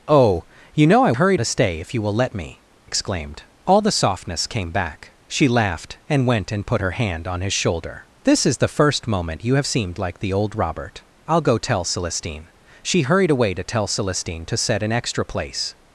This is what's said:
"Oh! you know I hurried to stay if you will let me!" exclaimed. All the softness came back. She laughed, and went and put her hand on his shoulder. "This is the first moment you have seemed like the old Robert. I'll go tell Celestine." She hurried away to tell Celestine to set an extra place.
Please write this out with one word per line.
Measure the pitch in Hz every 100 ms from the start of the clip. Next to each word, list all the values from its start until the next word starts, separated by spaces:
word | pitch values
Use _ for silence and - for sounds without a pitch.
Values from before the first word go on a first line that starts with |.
| -
"Oh! | 151 117 87 - - -
you | - 151
know | 233
I | 247
hurried | 123 185 180
to |
stay | 113 - 110 80
if | -
you | 113
will | 104
let | 104 127
me!" | 101 71 - _ _
exclaimed. | - - - 90 73 73 - _ -
All | 196
the | 208
softness | - 120 92 - 87 -
came | 113 85
back. | 95 82 - - _ _
She | - 143
laughed, | 120 104 82 - - -
and | 147
went | 123 113 92
and | 104
put | - 113
her | 95
hand | 90 110 80 85
on | 90
his | 95
shoulder. | - 123 85 78 - - _
"This | - 294 165
is | 123
the | 120
first | - 147 - -
moment | 98 85 80
you | 117
have | 135
seemed | 139 139 92 87
like | 90 -
the | 101
old | 95 107
Robert. | 107 85 80 - - _ _ -
I'll | 165
go | 143 113
tell | - 104
Celestine." | 85 - 85 - 87 76 80 _ _ -
She | - 185
hurried | 131 190 180
away | 135 110
to | 90
tell | - 117 101
Celestine | - 98 90 - 82
to | 82 -
set | - 104
an | 107
extra | 117 - -
place. | 104 101 76 - - - _